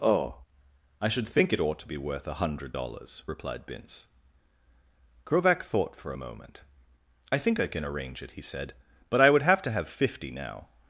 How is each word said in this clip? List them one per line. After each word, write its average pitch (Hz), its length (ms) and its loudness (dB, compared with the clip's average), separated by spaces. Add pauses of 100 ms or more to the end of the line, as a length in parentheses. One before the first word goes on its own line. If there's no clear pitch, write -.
"Oh, 78 400 2 (580)
I 107 100 0
should 110 180 0
think - 260 4
it 104 60 0
ought 78 200 0
to - 80 -18
be 76 100 -6
worth 69 300 -6
a 76 80 -6
hundred 73 380 -2
dollars," 62 560 -8
replied 62 400 -8
Bince. - 420 -12 (1160)
Krovac 175 380 2
thought - 340 0
for 71 160 -8
a 67 60 -6
moment. 58 460 -12 (680)
"I 139 60 2
think 226 220 2
I 90 80 2
can 78 180 -4
arrange 69 360 -6
it," - 100 -12
he - 100 -10
said, 69 320 -8 (360)
"but 123 120 4
I 139 80 10
would 143 120 8
have 185 220 4
to 127 80 -2
have 90 160 -2
fifty 78 440 -2
now." 60 360 -10 (220)